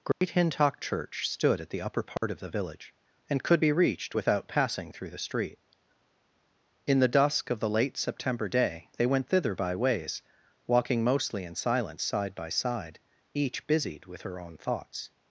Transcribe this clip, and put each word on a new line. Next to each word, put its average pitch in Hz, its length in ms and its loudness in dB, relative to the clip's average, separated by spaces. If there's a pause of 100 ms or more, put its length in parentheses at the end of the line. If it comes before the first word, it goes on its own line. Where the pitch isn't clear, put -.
Great - 280 2
Hintock 160 500 4
church - 480 -4
stood 113 320 2
at 80 80 -10
the 87 120 -4
upper 110 200 -2
part - 300 -4
of 87 80 -6
the 92 100 -8
village, 85 460 -6 (340)
and 143 140 0
could 165 180 4
be 151 140 2
reached 147 420 0
without 104 340 2
passing 123 460 -2
through 90 160 -10
the 85 160 -10
street. 107 340 -6 (1300)
In 139 120 6
the 127 100 6
dusk 143 400 2
of 113 120 -2
the 107 100 0
late 113 260 2
September 120 500 -4
day 92 520 0
they 123 80 4
went 135 220 2
thither 147 260 2
by 90 200 0
ways, 101 460 -2 (460)
walking 120 360 2
mostly 117 420 0
in 85 100 -10
silence 117 480 -2
side 101 320 -2
by 82 160 -8
side, 101 480 -4 (340)
each 143 340 -4
busied 117 380 -2
with 90 160 -12
her 92 180 -8
own 85 200 -12
thoughts. - 520 -6 (200)